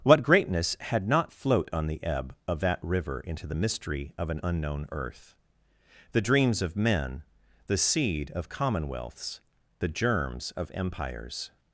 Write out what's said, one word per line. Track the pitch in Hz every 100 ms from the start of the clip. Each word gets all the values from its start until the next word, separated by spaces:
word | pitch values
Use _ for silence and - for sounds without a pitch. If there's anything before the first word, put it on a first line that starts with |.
What | 131 147
greatness | 135 190 - 85 - -
had | - 117 98
not | 151 -
float | - 135 113 -
on | 82
the | 78 78
ebb | 85 69 65 - -
of | 80
that | 92 -
river | 82 90 76 67
into | - 78 76
the |
mystery | 76 110 - - 71 71 -
of | 82
an | 78
unknown | 90 85 76 73 73
earth!... | 76 62 - - _ _ _ _ _ _ - _
The | 117
dreams | 101 139 127 104
of | 90
men, | 90 113 90 65 65 - _ _ _ -
the | 98
seed | - 160 127 76 71
of | 87 78
commonwealths, | - 139 98 73 64 58 - - - _ _ _ _
the | 90
germs | 80 120 104 67 62 - -
of | 82
empires. | - 92 - 69 58 57 - - _ _